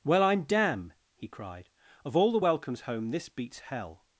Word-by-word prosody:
"Well 175 +6 +5
I'm 195 -1 +4
damn!" 155 - +1 0.2
he - - -13
cried. 90 -1 -14 0.4
"Of - - -8
all 205 +7 +6
the 220 - +3
welcomes 160 - 0
home 115 -2 -5
this 170 +3 -5
beats 125 -1 -10
hell!" 110 -12 -10
140 Hz, 185 wpm, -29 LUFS, -, 0.4 s, all